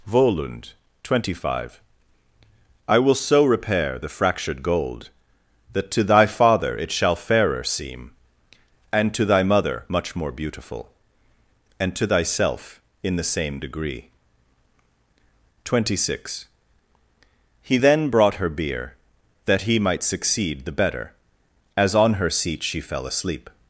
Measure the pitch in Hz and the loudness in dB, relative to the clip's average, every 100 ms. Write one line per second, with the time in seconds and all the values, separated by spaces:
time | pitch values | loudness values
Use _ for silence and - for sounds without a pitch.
0 | - 117 131 87 67 58 - _ _ _ | 2 4 4 2 -6 -10 -16 _ _ _
1 | - 127 101 82 71 64 60 - _ _ | -4 -2 -2 -6 -4 -4 -8 -16 _ _
2 | _ _ _ _ _ _ _ _ - 113 | _ _ _ _ _ _ _ _ 2 4
3 | 135 131 - 147 147 113 - 92 73 64 | 4 2 4 4 4 2 0 0 0 -4
4 | 78 - 92 - - 67 76 87 65 58 | -10 0 0 0 -6 -6 -2 0 -2 -8
5 | - _ _ _ _ _ _ - 196 - | -16 _ _ _ _ _ _ -6 -2 -2
6 | 95 107 107 - 117 110 67 58 80 - | 4 6 6 4 4 4 0 -4 -6 0
7 | 95 85 - 113 95 64 62 - 69 62 | 0 0 0 2 2 -2 -4 -8 -8 -14
8 | 62 _ _ _ _ _ _ _ _ 107 | -18 _ _ _ _ _ _ _ _ 0
9 | 107 107 104 95 95 101 80 60 - 87 | 0 0 2 4 4 2 2 -6 -4 -4
10 | - 87 76 67 76 - - 58 - _ | -4 -8 -8 -6 -8 -10 -14 -14 -14 _
11 | _ _ _ _ _ _ _ _ 95 - | _ _ _ _ _ _ _ _ -4 -2
12 | 104 92 85 - 90 62 - - _ _ | 0 2 0 0 -2 -2 -12 -20 _ _
13 | 98 90 82 - 76 69 69 73 78 62 | -4 -2 -2 -4 -4 -6 -10 -6 -6 -8
14 | - _ _ _ _ _ _ _ _ _ | -14 _ _ _ _ _ _ _ _ _
15 | _ _ _ _ _ _ - 120 110 98 | _ _ _ _ _ _ -2 -2 0 -2
16 | - 69 - - - _ _ _ _ _ | -2 -6 -8 -14 -16 _ _ _ _ _
17 | _ _ _ _ _ _ - 127 139 151 | _ _ _ _ _ _ 0 4 6 4
18 | 151 117 104 95 90 73 76 62 64 _ | 4 4 4 4 -4 -2 -4 -6 -10 _
19 | _ _ _ _ - 95 98 113 98 82 | _ _ _ _ 0 0 2 2 2 0
20 | - 90 - - 90 69 65 73 92 67 | -4 -4 -2 -2 -2 -4 -8 -2 -2 -2
21 | 55 _ _ _ _ _ _ - 101 107 | -12 _ _ _ _ _ _ 0 2 4
22 | 113 101 85 - 87 78 - 82 - 71 | 4 4 0 -2 -4 -4 -6 -8 -8 -8
23 | 65 - 92 71 - _ | -6 -6 -6 -8 -10 _